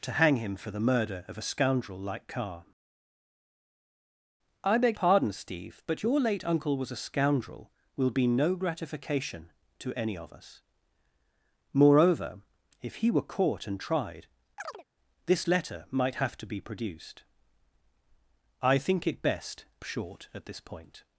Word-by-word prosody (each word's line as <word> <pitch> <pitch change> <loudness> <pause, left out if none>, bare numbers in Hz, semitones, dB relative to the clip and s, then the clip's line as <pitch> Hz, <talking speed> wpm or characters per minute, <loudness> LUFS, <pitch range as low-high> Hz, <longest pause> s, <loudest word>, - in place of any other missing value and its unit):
To - - -5
hang 155 -3 +6
him 105 -4 -5
for 105 +2 -9
the 105 - -7
murder 110 -6 +1
of - - -12
a 110 - -7
scoundrel 130 -9 0
like 95 0 -7
Carr 95 -9 -7 2.0
I 205 +4 +4
beg 240 -3 +3
pardon 185 - +4
Steve 90 -2 -11
but 160 - -3
your 265 +7 +3
late 210 -6 0
uncle 155 -4 0
was 130 -1 -4
a 125 - -7
scoundrel 140 +1 -1 0.3
will 130 -1 +3
be 125 +1 +2
no 145 +10 +3
gratification 150 - -4 0.3
to 125 - -5
any 110 -4 -3
of 85 -1 -12
us. - - -19 1.1
Moreover 145 - +6 0.4
if 120 - -8
he 230 +1 +2
were - - +3
caught 190 - -1
and 100 0 -4
tried, - - -3 1.0
this 180 -2 +3
letter 180 -1 0
might 130 -1 0
have 135 -3 -1
to - - -10
be 105 -3 -6
produced. 100 -7 -9 1.4
I 135 +2 +5
think 185 +5 0
it 165 - -2
best - - -2 0.2
short - - -8
at - - -12
this - - -11
point." - - -16
135 Hz, 145 wpm, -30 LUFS, 110-165 Hz, 2.0 s, hang